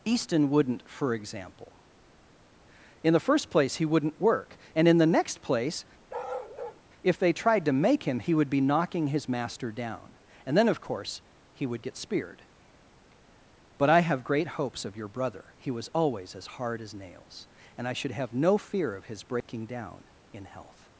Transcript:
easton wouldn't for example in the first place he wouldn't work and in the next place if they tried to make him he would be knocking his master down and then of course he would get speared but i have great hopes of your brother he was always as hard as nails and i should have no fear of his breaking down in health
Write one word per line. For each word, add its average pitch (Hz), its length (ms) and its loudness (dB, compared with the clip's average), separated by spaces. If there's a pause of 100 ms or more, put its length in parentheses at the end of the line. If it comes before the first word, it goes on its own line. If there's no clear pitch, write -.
easton 175 460 2
wouldn't 135 400 2
for 131 240 -2
example 104 640 -12 (1300)
in 165 100 4
the 165 60 6
first 277 300 2
place 139 260 2
he 165 100 0
wouldn't 151 340 0
work 175 380 0 (160)
and 160 140 6
in 170 100 10
the 160 100 8
next 254 340 2
place 131 440 -2 (1160)
if 180 160 2
they 175 140 4
tried 202 340 2
to 147 60 2
make 190 320 2
him 123 160 -2
he 170 140 0
would 151 160 2
be 139 100 2
knocking 151 480 0
his 139 200 -2
master 120 440 -6
down 113 460 -12 (260)
and 139 120 0
then 226 120 6
of 175 120 0
course - 420 -8 (300)
he - 140 -6
would 120 160 -6
get - 140 -10
speared 107 480 -6 (1300)
but 143 120 4
i 165 100 8
have 156 240 -2
great 147 240 0
hopes - 360 -6
of 101 120 -10
your 107 120 -8
brother 104 500 -8
he - 120 -8
was 117 180 -8
always 123 460 -2
as 95 120 -14
hard 117 340 -6
as 107 140 -14
nails 92 520 -18 (300)
and 120 100 -6
i 127 60 -4
should 123 200 -6
have 120 200 -6
no 160 240 4
fear 165 400 -4
of 95 100 -16
his 104 160 -12
breaking 120 440 -8
down 107 380 -12 (280)
in 98 140 -16
health - 440 -20 (100)